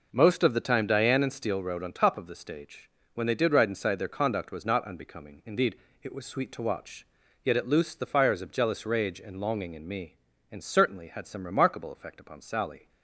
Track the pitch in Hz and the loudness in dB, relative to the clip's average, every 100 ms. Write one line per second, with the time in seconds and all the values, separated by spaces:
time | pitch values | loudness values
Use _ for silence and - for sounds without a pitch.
0 | _ 117 165 - 156 117 - 117 104 107 | _ 6 6 6 2 2 2 2 4 4
1 | 113 131 135 - 110 98 92 87 90 - | 6 4 2 -2 -2 -2 -2 -4 -6 2
2 | 202 - 87 85 - 78 71 - _ _ | 2 2 -12 -14 -12 -12 -14 -20 _ _
3 | _ - 117 117 165 147 110 98 110 95 | _ -4 -2 2 4 6 4 2 -2 -2
4 | 95 - 139 98 - 90 98 120 107 85 | -4 0 0 0 -4 -6 0 0 -2 -12
5 | 78 85 73 73 - 104 127 - _ _ | -12 -14 -16 -18 -8 0 0 -2 _ _
6 | 131 131 - - 135 - 113 92 - - | -12 -12 -10 -8 -8 -4 -4 -4 -6 -20
7 | _ _ _ _ 131 120 120 151 170 - | _ _ _ _ 0 0 2 0 0 -6
8 | - 143 135 95 90 - 117 101 110 117 | -2 2 2 0 -4 0 0 0 -2 0
9 | 101 90 104 95 104 110 87 80 80 98 | 0 -4 -12 -6 -4 -2 -6 -8 -8 -8
10 | 85 _ _ _ _ 101 - 190 196 95 | -8 _ _ _ _ -14 0 4 4 0
11 | 82 110 - 101 90 104 170 87 80 69 | -12 -12 -10 -10 -4 2 2 2 -12 -12
12 | 82 - - 73 - 113 90 71 _ _ | -14 -16 -18 -18 -6 -4 -4 -8 _ _